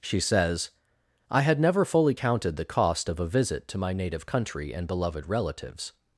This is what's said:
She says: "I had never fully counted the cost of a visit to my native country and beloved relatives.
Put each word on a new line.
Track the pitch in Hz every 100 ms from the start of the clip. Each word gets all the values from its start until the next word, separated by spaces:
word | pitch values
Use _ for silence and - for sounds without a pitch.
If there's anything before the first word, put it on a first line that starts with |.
She | - 98
says: | - 104 85 85 - _ _ _ _ _ _
"I | 135
had | 143 151
never | 160 190
fully | 180 165 151
counted | 127 123 120 87
the | 78
cost | 82 - 92 82 -
of | 85
a | 85
visit | 127 123 73 -
to | 98
my | 92
native | 92 92 80
country | - 131 110 73 73
and | 85 85
beloved | 90 87 76 76
relatives. | 110 85 - - - - _ _